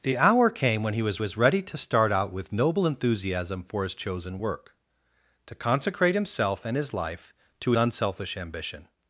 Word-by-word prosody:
The 130 -1 0
hour 230 - +7
came 120 - +1
when 110 -1 -2
he 115 - -1
was 105 -1 -2
was 105 -1 -4
ready 130 - +5
to 185 -4 -10
start 110 -6 +3
out 95 0 0
with 95 +2 -9
noble 165 - +2
enthusiasm 95 - -2
for 100 +1 -4
his 95 -1 -4
chosen 95 -1 -7
work, 110 +2 -6 0.7
to - - -14
consecrate 180 +9 +2
himself 185 - 0
and 115 +3 -3
his 145 -1 -3
life 85 +1 -6 0.3
to 125 - 0
unselfish 100 -5 0
ambition. 90 -3 -8
110 Hz, 180 wpm, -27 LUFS, 95-140 Hz, 0.7 s, hour